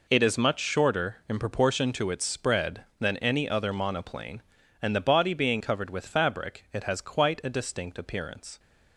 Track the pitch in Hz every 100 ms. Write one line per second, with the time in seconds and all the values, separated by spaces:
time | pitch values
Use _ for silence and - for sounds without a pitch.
0 | _ 127 113 110 127 - - - 147 98
1 | 90 - - 107 113 - 131 - 127 117
2 | 98 87 - - 131 107 82 90 - _
3 | 104 98 120 135 147 107 101 98 98 90
4 | - 60 57 82 _ _ _ _ 107 101
5 | 95 151 175 156 131 113 - 101 92 92
6 | - 156 156 92 - - _ 104 - 95
7 | - - 147 160 135 123 - - 87 -
8 | 87 98 78 - - - _ _ _